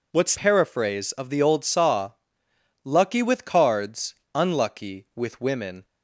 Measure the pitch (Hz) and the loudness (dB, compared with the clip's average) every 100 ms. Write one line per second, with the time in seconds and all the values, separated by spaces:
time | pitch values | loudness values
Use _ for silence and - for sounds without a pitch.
0 | _ 160 175 - 202 202 160 127 107 101 | _ 0 0 0 2 2 2 0 -2 -2
1 | 98 - 127 143 147 156 - 180 165 110 | -6 -8 -6 0 2 2 0 0 2 0
2 | 98 _ _ _ _ _ _ _ 135 151 | -4 _ _ _ _ _ _ _ 0 2
3 | 190 240 240 240 - 180 139 107 104 113 | 2 0 0 -2 2 4 4 2 -4 -8
4 | - _ _ 143 180 156 110 - 104 95 | -10 _ _ -2 -2 0 -2 -4 -14 -14
5 | _ - 117 - 127 131 98 92 _ _ | _ -8 -8 -4 -6 -4 -8 -12 _ _